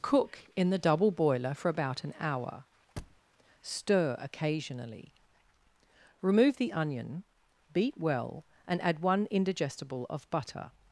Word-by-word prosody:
Cook 280 -2 +2 0.2
in 185 -1 +3
the 190 - +2
double 170 +5 +5
boiler 135 -7 +2
for 175 +5 -1
about 135 -4 -2
an - - -8
hour; 135 -6 -4 1.0
stir 170 -11 +1
occasionally. 140 -6 -5 1.1
Remove 230 +9 +6
the 255 -2 -1
onion, 155 +1 -4 0.5
beat 225 +11 +1
well, 155 0 -2 0.2
and 175 0 -1
add 175 -3 0
one 190 +4 +3
indigestible 160 -9 -2
of 155 -4 -9
butter. - - -5
160 Hz, 120 wpm, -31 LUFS, 140-190 Hz, 1.1 s, Remove